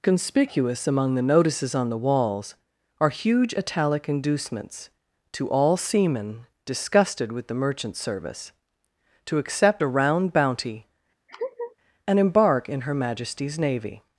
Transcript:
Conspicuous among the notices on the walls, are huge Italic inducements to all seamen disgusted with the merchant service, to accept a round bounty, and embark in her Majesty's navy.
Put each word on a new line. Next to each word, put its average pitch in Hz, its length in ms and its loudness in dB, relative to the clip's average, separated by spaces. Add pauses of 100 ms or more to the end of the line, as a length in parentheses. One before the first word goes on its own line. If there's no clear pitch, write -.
Conspicuous 180 840 0
among 135 260 2
the 127 80 0
notices 147 540 2
on 123 140 0
the 117 80 -4
walls, 113 580 0 (440)
are 151 100 2
huge 233 480 0
Italic 147 500 -2
inducements 143 840 -4 (440)
to - 160 -6
all 147 260 4
seamen 123 720 0 (200)
disgusted 139 680 0
with 120 160 -8
the 117 60 -6
merchant 131 420 -4
service, 87 560 -8 (760)
to 156 120 -2
accept 202 460 2
a 151 60 2
round 147 460 2
bounty, 123 540 0 (1200)
and 196 140 2
embark 190 480 4
in 135 140 -6
her 139 120 -6
Majesty's 131 640 -6
navy. 120 460 -4 (160)